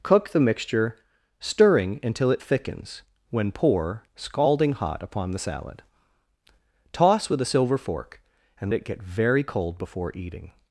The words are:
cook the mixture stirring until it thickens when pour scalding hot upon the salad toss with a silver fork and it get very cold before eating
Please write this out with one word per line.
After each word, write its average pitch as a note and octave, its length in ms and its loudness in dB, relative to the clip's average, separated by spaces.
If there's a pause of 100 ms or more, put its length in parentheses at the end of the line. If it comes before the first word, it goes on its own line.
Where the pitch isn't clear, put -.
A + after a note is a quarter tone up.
cook G3+ 260 4
the E3+ 100 2
mixture A2+ 580 2 (420)
stirring C3 600 4
until B2+ 300 0
it - 100 0
thickens - 600 -4 (260)
when G#2 220 0
pour G2 540 0 (120)
scalding D3 560 0
hot E2+ 300 -6
upon F#2 300 -6
the F#2+ 60 -4
salad - 440 -10 (1080)
toss G3 380 2
with C3+ 120 0
a B2 40 -2
silver C3 320 2
fork - 440 -8 (380)
and G2+ 140 -2
it - 120 -4
get G#2+ 160 -8
very A2+ 420 0
cold F2 360 -4
before F2+ 360 -8
eating F2 360 -12 (200)